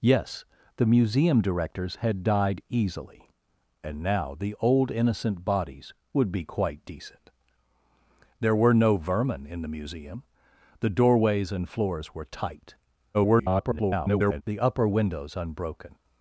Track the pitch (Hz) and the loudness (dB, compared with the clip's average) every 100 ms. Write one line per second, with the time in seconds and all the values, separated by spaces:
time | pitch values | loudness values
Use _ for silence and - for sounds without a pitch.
0 | 113 127 - - - _ _ - 117 120 | 4 2 0 -14 -18 _ _ 0 4 4
1 | 113 117 170 131 95 87 80 - 90 - | 4 2 4 4 2 -2 -4 -4 -8 -4
2 | 117 98 95 104 98 98 _ 120 101 80 | -4 0 0 2 0 -2 _ -2 -2 -4
3 | 67 - - _ _ _ _ _ 78 73 | -12 -18 -20 _ _ _ _ _ -10 -6
4 | 90 101 71 78 101 107 120 135 131 113 | -2 -2 -2 -6 -8 -2 0 2 0 0
5 | 120 110 117 92 90 98 80 69 - - | 0 0 -4 -4 -2 -2 -2 -10 -20 -20
6 | _ 139 110 90 78 - 90 76 - 76 | _ 0 0 -2 -6 -2 -2 -4 -14 -16
7 | - - _ _ _ _ _ _ _ _ | -16 -20 _ _ _ _ _ _ _ _
8 | _ _ _ _ 110 110 117 117 113 101 | _ _ _ _ 0 4 6 6 6 2
9 | 80 95 131 78 71 87 78 78 73 80 | 0 -2 -2 -6 -8 -8 -8 -8 -10 -12
10 | 73 127 _ _ _ _ _ _ 113 95 | -12 -14 _ _ _ _ _ _ -2 2
11 | 123 120 110 104 95 95 87 - 101 82 | 4 6 4 0 -2 -4 -6 -2 -2 -2
12 | 76 80 78 - 90 - - - _ _ | -8 -12 -12 -8 -8 -8 -20 -20 _ _
13 | _ 104 101 113 92 95 - 113 104 92 | _ 0 4 4 4 -2 -2 -2 0 0
14 | 78 101 101 - - 104 123 127 110 101 | 0 2 2 0 -6 -2 -2 0 0 2
15 | 104 82 73 95 85 78 85 78 - - | 0 -4 -8 -8 -8 -6 -8 -8 -16 -20
16 | _ _ | _ _